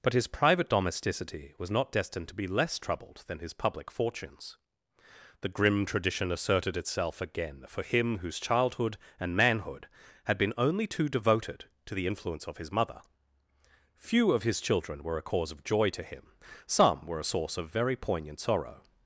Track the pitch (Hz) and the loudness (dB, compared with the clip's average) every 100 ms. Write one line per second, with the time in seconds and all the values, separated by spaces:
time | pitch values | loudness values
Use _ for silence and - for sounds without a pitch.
0 | 127 123 - - 147 180 - 104 92 - | 4 2 0 4 4 4 4 2 2 0
1 | 104 - 85 80 73 - 90 107 135 107 | -4 -4 -8 -10 -14 -10 0 0 2 0
2 | 95 92 85 92 95 98 165 - - 82 | -2 -6 -8 -6 -2 0 0 -2 -4 -4
3 | - - - 78 - - 110 - - - | -6 -18 -12 -10 -10 -2 -2 -2 -10 -2
4 | 117 - - 67 - - _ _ _ _ | -2 -4 -12 -14 -16 -18 _ _ _ _
5 | - - - _ 101 92 104 101 98 104 | -20 -20 -20 _ -8 2 4 4 2 0
6 | 90 - 92 87 - 95 95 87 - - | 0 0 -2 -2 2 2 2 -4 -4 -2
7 | 85 - 80 - 82 69 - - - 120 | -4 -4 -6 -4 -6 -8 -10 -10 0 2
8 | 117 107 85 - - 120 127 - 113 104 | 2 -2 -4 -6 0 2 2 0 -4 -4
9 | - _ 90 90 120 113 87 67 - - | -18 _ -2 4 4 4 -2 -12 -16 -20
10 | - - - 101 101 - 131 190 220 - | -20 -10 -2 2 2 4 2 2 -4 -2
11 | 151 123 107 110 - - - _ - 98 | 0 2 4 4 2 -12 -18 _ -6 -2
12 | 92 104 92 78 - 82 80 101 117 - | -2 -2 -6 -6 -8 -10 -2 0 0 -2
13 | - _ _ _ _ _ _ _ _ _ | -18 _ _ _ _ _ _ _ _ _
14 | - 233 220 123 107 104 - 98 - 73 | 0 4 4 4 2 -2 2 0 0 -6
15 | 76 80 - 95 80 76 - 107 104 - | -4 -4 0 -2 -2 -6 0 2 2 0
16 | 82 - - _ - - - - 160 73 | -10 -14 -16 _ -20 -20 -2 6 6 4
17 | 78 80 76 95 80 - 80 110 123 135 | -4 -4 0 0 -2 -4 -4 -2 -2 -2
18 | - 87 78 76 - 98 60 55 _ _ | -2 -2 -4 -6 0 0 0 -12 _ _